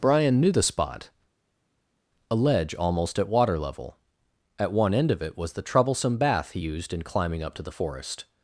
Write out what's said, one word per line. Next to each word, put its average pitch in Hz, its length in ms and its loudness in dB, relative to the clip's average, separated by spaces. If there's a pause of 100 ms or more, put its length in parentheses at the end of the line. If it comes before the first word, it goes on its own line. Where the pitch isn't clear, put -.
Brian 139 400 4
knew 180 100 6
the 127 120 4
spot, - 480 -2 (1160)
a 117 60 0
ledge 113 400 2
almost 87 420 0
at 98 100 0
water 107 300 2
level. 69 400 -8 (640)
At 95 120 0
one 104 220 2
end 147 160 2
of 98 140 0
it 78 120 -8
was 82 180 -6
the 98 100 -8
troublesome 127 560 0
bath 120 320 0
he 95 80 -6
used 82 360 -6
in 85 100 -4
climbing 82 380 -2
up 78 140 -6
to 80 80 -12
the 76 80 -10
forest. 69 560 -8 (200)